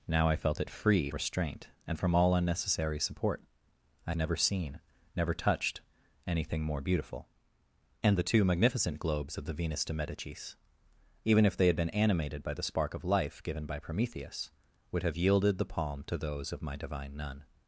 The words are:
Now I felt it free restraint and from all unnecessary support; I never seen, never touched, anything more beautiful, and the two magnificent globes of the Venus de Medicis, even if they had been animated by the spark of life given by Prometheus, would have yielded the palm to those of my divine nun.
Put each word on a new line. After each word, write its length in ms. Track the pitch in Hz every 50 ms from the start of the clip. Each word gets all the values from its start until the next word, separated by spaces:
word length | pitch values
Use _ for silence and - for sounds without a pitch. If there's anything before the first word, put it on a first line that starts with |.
| _
Now 200 | - 82 80 80
I 80 | 80 80
felt 240 | 76 - 80 76 -
it 100 | 78 -
free 400 | - - - 107 104 92 71 69
restraint 560 | 71 73 - - - 92 87 73 71 - - - _ _ _
and 140 | - 85 -
from 160 | - 90 85
all 200 | 87 87 90 90
unnecessary 640 | 90 87 87 85 - - 98 - - 80 78 76 76
support; 420 | - - - - - 107 80 - - _ _ _ _ _ _ _ _ _ _ _ _
I 80 | - 82
never 220 | 82 80 78 85
seen, 460 | - - - 101 95 82 71 69 - _ _ _ _ _ _ _
never 180 | 87 85 80 82
touched, 460 | - - 104 85 - - - - - _ _ _ _ _ _ _ _ _
anything 380 | 92 85 82 76 - - 78 78
more 180 | 78 73 71
beautiful, 460 | 69 87 92 80 71 - - 65 - _ _ _ _ _ _ _ _ _ _ _ _ _ _ _
and 160 | - 107 101
the 80 | 90 85
two 180 | - - 110 101
magnificent 540 | 92 90 85 107 127 - 92 - 87 73
globes 400 | 76 - 82 76 73 71 73 -
of 80 | - 73
the 80 | 80 76
Venus 320 | 76 85 80 76 - -
de 80 | - 78
Medicis, 640 | 78 76 73 76 - - 73 71 - - - - _ _ _ _ _ _ _ _ _ _ _ _ _ _
even 220 | 110 110 107 107
if 100 | 101 -
they 120 | - 95
had 80 | 90 82
been 160 | 78 85 82
animated 500 | - 104 107 107 95 85 76 73 73 73
by 140 | - 73 71
the 80 | - -
spark 320 | - _ 80 78 73 -
of 80 | 80 78
life 400 | 87 98 98 78 71 - - -
given 240 | 90 76 78 78
by 100 | 73 76
Prometheus, 720 | 73 - - 80 92 120 120 - 76 67 73 - - - - _ _ _ _ _ _ _ _
would 120 | - 87 92
have 140 | 87 76
yielded 420 | 85 87 95 101 101 95 101 98 90
the 100 | 95 -
palm 320 | - - 80 73 73 71 71
to 120 | - 87
those 340 | 73 78 76 73 71 71 -
of 120 | 85 73 76
my 120 | 73 71
divine 400 | 71 71 69 71 71 69 69 69
nun. 280 | 73 76 71 67 69 73 _ _ _ _